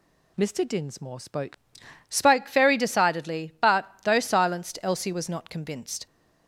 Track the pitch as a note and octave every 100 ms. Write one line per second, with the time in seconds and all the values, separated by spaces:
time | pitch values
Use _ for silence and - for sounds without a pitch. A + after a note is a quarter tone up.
0 | _ _ _ - G3+ - C#4 G3+ D3 -
1 | C3+ B2 - D3+ C#3 - _ - - -
2 | _ - C#4+ B3+ B3 C4+ C4+ C4+ A#3+ A3
3 | F3+ E3 D#3 D#3+ D#3 _ A3+ G3 - _
4 | G#3 A3+ - F#3+ F3+ F3 F3 - F#3+ F3+
5 | G3 F3 E3 E3+ - E3 D#3 C#3 A#2 -
6 | - _ _ _